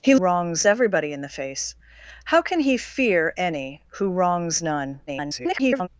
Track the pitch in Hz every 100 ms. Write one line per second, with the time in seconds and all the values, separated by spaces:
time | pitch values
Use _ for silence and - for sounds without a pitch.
0 | - 269 185 175 175 165 202 214 233 180
1 | 151 143 143 - 135 135 - - - -
2 | - - - 330 330 359 277 254 - -
3 | 247 175 160 - 180 151 135 185 _ -
4 | 196 180 180 175 170 170 165 147 135 135
5 | - 139 147 143 123 - 262 269 185